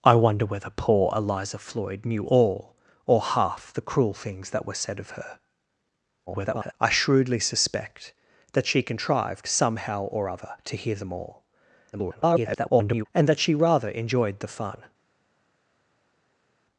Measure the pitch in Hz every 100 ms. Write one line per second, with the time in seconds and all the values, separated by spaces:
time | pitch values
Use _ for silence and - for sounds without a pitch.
0 | 131 117 113 104 107 101 - - - 104
1 | 92 110 101 98 95 - - 120 98 98
2 | 117 110 - 127 110 92 - _ _ _
3 | - 117 - 123 92 - - - - 151
4 | 113 98 110 95 95 - - - - 101
5 | 95 - - - _ _ _ _ _ _
6 | _ _ 92 95 98 131 - - 113 -
7 | - 135 127 117 - 110 - 104 - -
8 | - _ _ _ _ 139 - 139 - 113
9 | - 135 104 98 - - 123 113 - 104
10 | 98 107 98 90 - - - 107 120 101
11 | 95 87 85 - _ _ _ _ _ 104
12 | 92 - 170 170 113 101 - 123 101 113
13 | 110 170 143 123 - 147 165 151 113 -
14 | 113 123 107 98 104 - 104 - - _
15 | _ _ _ _ _ _ _ _ _ _
16 | _ _ _ _ _ _ _